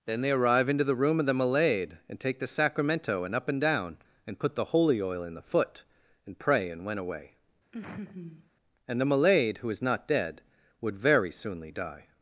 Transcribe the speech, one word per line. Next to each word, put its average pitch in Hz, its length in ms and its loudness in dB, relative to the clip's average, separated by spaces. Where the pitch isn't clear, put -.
Then 113 160 -2
they 139 100 0
arrive 123 360 4
into 143 160 2
the 135 120 2
room 147 240 2
of 147 80 2
the 135 60 2
malade 127 640 2
and 104 100 -10
take 131 200 -4
the 127 80 -6
sacramento 147 760 0
and 92 120 -4
up 123 120 -2
and 139 140 -2
down 110 360 0
and 104 140 -10
put 143 160 -2
the 110 100 0
holy 156 360 2
oil 90 220 -2
in 85 120 -10
the 82 60 -12
foot - 420 -2
and 101 140 -14
pray 113 300 2
and 85 160 -10
went 104 140 -4
away, 85 340 -6
and 123 120 -4
the 131 60 2
malade 143 520 2
who 120 120 -6
is 104 120 -4
not 123 260 -2
dead 90 340 -2
would 104 160 -4
very 110 340 2
soonly 82 400 -10
die." 78 360 -10